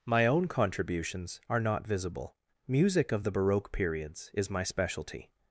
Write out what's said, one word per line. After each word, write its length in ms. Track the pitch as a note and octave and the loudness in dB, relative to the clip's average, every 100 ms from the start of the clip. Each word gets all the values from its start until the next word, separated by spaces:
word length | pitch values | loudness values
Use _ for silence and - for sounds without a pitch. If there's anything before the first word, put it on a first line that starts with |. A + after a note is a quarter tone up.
My 200 | - A#2 | 2 4
own 220 | A#2 D#3 F3+ | 6 4 2
contributions 920 | - G2+ - E2+ E2+ E2 F2+ F2 - - | 2 0 0 -2 -2 -2 -6 -10 -12 -4
are 100 | A#2 | 0
not 260 | A2 G#2+ | 0 -2
visible. 500 | F#2+ G2 F2+ B1+ C2 _ _ _ - | -2 -2 -2 -6 -10 _ _ _ -2
Music 440 | C3 G3 F3+ - | 2 4 4 0
of 140 | A2 | 0
the 80 | G2+ | 0
baroque 420 | G2 G2 G2+ - | 2 4 2 0
periods 600 | - F2+ D#2+ D#2 E2+ - | -2 -2 -2 -8 -12 -6
is 160 | - G2 | -4 -2
my 140 | F#2+ | -2
specialty." 680 | F#2 - F2+ - D2+ B1+ - _ _ | -2 -2 -2 -4 -10 -12 -16 _ _